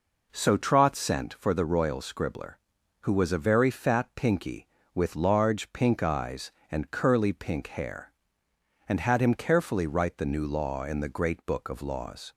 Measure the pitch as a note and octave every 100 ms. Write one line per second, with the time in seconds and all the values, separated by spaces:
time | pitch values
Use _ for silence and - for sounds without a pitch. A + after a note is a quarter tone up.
0 | _ _ _ - - G2+ - C#3+ C#3 -
1 | - C#2+ B1 - G#2+ F2 D#2+ E2+ D#2+ C2
2 | - - C#2+ - G1+ - _ _ _ _
3 | - G2 F2 F2 D2+ A2 C3 - C#3 A#2
4 | - - B2+ F#2+ C#2+ A1 _ _ _ F2+
5 | F2 D2+ F2+ G#2 A2 G#2+ - - B2 A2+
6 | E2+ C#2+ B1 C2 - _ _ D#2 C#2+ -
7 | C3 B2 G#2 F#2 - - - - B1+ G1+
8 | - _ _ _ _ _ _ _ - G2+
9 | A#2+ B2 B2 A#2 - E3 - G#2 D#2+ E2
10 | F2 - D2 D2 D2+ D2+ C#2+ C2+ C#2 D2+
11 | D2 C2 E2+ E2+ - C#2 - C2+ C#2+ C2
12 | A1+ - -